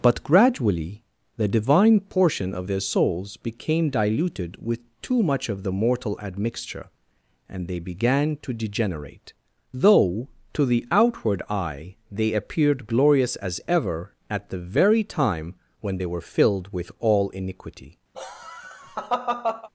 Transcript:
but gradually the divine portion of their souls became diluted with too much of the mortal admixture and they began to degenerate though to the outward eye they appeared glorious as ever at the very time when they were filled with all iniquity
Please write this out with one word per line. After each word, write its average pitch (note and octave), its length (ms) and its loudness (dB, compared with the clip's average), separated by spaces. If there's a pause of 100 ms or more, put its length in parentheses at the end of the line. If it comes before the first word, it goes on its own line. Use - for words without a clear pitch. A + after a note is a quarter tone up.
but A#2+ 220 4
gradually G#2+ 800 2 (340)
the G#2+ 100 0
divine D3 520 4
portion E3 540 0
of F#2 160 -6
their G2 140 0
souls G2 560 -2
became D#3 540 -2
diluted A2 720 -2
with A#2 200 -4 (200)
too B3 220 0
much C#3 260 0
of G2 140 -4
the F#2+ 100 -2
mortal A2 480 0
admixture G2+ 680 -6 (600)
and F2+ 180 -6
they F2+ 120 -4
began A#2+ 640 0
to B2+ 100 -6
degenerate G#2 800 -4 (400)
though B2+ 560 4 (240)
to D3 120 2
the A#2+ 260 2
outward F#3 580 2
eye F2 460 -4 (160)
they G#2+ 220 0
appeared B2+ 540 0
glorious C3 500 4
as F#2 320 -6
ever G#2 440 -2 (180)
at G#2 180 -4
the F#2 100 -4
very D#3+ 440 2
time F#2 520 -2 (260)
when F#2+ 180 -2
they F#2 100 -2
were E2+ 140 -4
filled G2+ 520 0
with F2 260 -6
all G#2 320 2
iniquity F#2 680 -10 (1800)